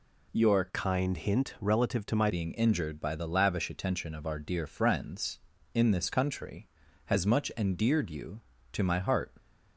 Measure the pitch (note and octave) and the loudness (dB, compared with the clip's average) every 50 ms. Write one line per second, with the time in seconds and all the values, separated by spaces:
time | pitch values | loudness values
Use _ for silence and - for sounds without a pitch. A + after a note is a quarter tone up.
0 | _ _ _ - - - - A2 A2+ G#2+ G2+ G2 F#2 - - - - G2 F#2 F#2 | _ _ _ -20 -20 -6 0 2 4 6 6 4 2 0 -4 -4 0 0 0 2
1 | F#2 F#2 F#2 - - G#2 G2+ B2 C3+ - - - G2 G2+ G#2+ A2+ B2 A2+ - A2+ | 2 0 0 -2 0 0 2 2 0 -2 -6 -4 0 2 2 2 2 0 0 -4
2 | G2+ - A2+ G#2+ A2 G#2 F#2+ F2 E2 E2 - - A2+ A2+ G2+ F2 E2 D#2 D#2 D2+ | -2 0 0 2 2 2 2 0 -2 -4 0 2 2 4 4 2 0 -4 -4 -4
3 | - D2+ D#2+ D#2 E2+ E2 E2 F#2 G2 G2 F2 E2+ - - D2 - - F#2 F#2 - | -4 -4 -2 -2 -4 0 2 4 4 4 2 0 -4 -6 -8 -6 -4 -4 -2 -2
4 | - D#2+ D#2 D#2 D2 D#2+ D#2 D2+ D2+ - F2+ E2+ D#2 - - - A2 A#2 F#2+ C#2+ | -4 -8 -8 -6 -4 -4 -4 -4 -4 -4 -2 -2 -2 -6 -2 0 2 2 2 0
5 | - - E2 - - - - - - - _ _ - _ _ A#2 A#2 A#2 G2 F2+ | -2 -8 -8 -8 -8 -10 -10 -12 -20 -20 _ _ -20 _ _ 2 2 4 2 0
6 | - - - C3 C#3 D3 - - - F2 - F2 A2 _ _ _ - - _ _ | -2 0 0 0 0 0 -4 -6 -10 -12 -12 -14 -16 _ _ _ -20 -20 _ _
7 | _ - G#2+ G2 F2 G2+ A#2 C#3+ - - - - G#2 G2 F#2 E2 G#2+ A#2+ D3 D#3+ | _ -2 -2 0 2 2 2 2 0 -2 -4 0 0 0 0 2 2 2 2 2
8 | A#2+ E2 D#2 C#2+ A1+ C#2 F#2+ A#2 _ _ _ _ _ - - - G2 F2+ F2 F2+ | 0 -2 -6 -8 -8 -10 -12 -12 _ _ _ _ _ -10 -4 0 0 2 2 0
9 | F#2+ C3 C3 F#2 - - _ - _ _ _ _ _ _ _ | 0 0 0 0 -2 -4 _ -20 _ _ _ _ _ _ _